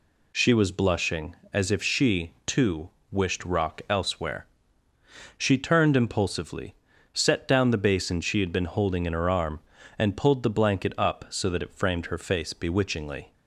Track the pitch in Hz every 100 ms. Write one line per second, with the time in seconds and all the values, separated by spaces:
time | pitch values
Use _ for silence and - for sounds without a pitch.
0 | _ _ _ - - 117 95 92 95 85
1 | - 82 78 - - 104 95 101 - -
2 | 135 92 82 _ - - 117 78 80 _
3 | _ 98 92 - 87 87 78 - - 101
4 | 87 - 82 52 - _ _ _ _ _
5 | _ - - _ - 135 - 165 156 135
6 | 117 - 95 - 82 - - _ _ _
7 | _ - - 151 - 135 127 113 104 95
8 | - 87 - 104 92 92 85 110 101 90
9 | 85 82 87 92 80 78 _ - - -
10 | 107 - 143 135 117 107 107 98 98 -
11 | 95 - - - 98 87 85 - 98 87
12 | 82 85 - 90 78 - 85 92 95 80
13 | 73 69 - _